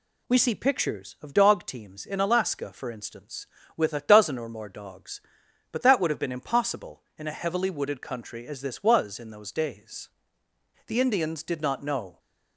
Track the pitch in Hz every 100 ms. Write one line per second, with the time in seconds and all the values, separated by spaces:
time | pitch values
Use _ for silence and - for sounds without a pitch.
0 | _ _ _ 247 254 208 269 277 - 104
1 | - - 147 165 202 196 - 127 104 98
2 | - 190 202 233 - - 101 - 127 110
3 | - 98 - - - _ - - 156 147
4 | - 214 190 127 117 113 107 110 101 92
5 | - - _ _ _ _ _ 160 254 247
6 | 170 139 131 127 - 240 220 117 82 76
7 | _ - 156 - 170 180 190 156 139 143
8 | - 123 - 117 120 135 131 - 208 220
9 | 104 98 113 107 104 - 156 104 - -
10 | - _ _ _ _ _ _ _ - 226
11 | 262 208 160 160 - 160 147 139 143 139
12 | 95 - _ _ _